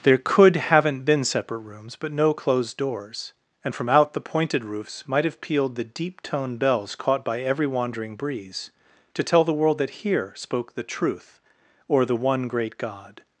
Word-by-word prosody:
There 130 Hz, -1 st, +8 dB
could 190 Hz, +8 st, +7 dB
haven't 155 Hz, -4 st, +3 dB
been 150 Hz, -1 st, +4 dB
separate 115 Hz, -2 st, -2 dB
rooms, 110 Hz, +2 st, -15 dB
but 155 Hz, -1 st, -7 dB
no 150 Hz, +1 st, +3 dB
closed 125 Hz, -5 st, -1 dB
doors, 120 Hz, -5 st, -6 dB, 0.3 s
and -, -, -4 dB
from -, -, -5 dB
out 150 Hz, +3 st, +6 dB
the -, -, -4 dB
pointed 160 Hz, -7 st, -1 dB
roofs 105 Hz, 0 st, -9 dB
might 145 Hz, +2 st, +1 dB
have 165 Hz, -, -4 dB
pealed 140 Hz, -5 st, -1 dB
the 120 Hz, -, -3 dB
deep 165 Hz, +11 st, -9 dB
toned 130 Hz, -4 st, -5 dB
bells 125 Hz, -6 st, 0 dB
caught 135 Hz, 0 st, 0 dB
by 115 Hz, +1 st, -3 dB
every 135 Hz, +3 st, 0 dB
wandering 120 Hz, -4 st, -4 dB
breeze 105 Hz, -9 st, -7 dB, 0.4 s
to -, -, -1 dB
tell 170 Hz, -1 st, +5 dB
the 165 Hz, 0 st, 0 dB
world 155 Hz, 0 st, +2 dB
that 140 Hz, -2 st, -4 dB
here 190 Hz, -, -1 dB
spoke 120 Hz, -2 st, -6 dB
the -, -, -6 dB
Truth -, -, -5 dB, 0.5 s
or 130 Hz, -3 st, +4 dB
the 125 Hz, -, 0 dB
One 130 Hz, +1 st, 0 dB
Great 120 Hz, -2 st, -4 dB
God. 100 Hz, -4 st, -10 dB
130 Hz, 190 wpm, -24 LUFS, 115-150 Hz, 0.5 s, There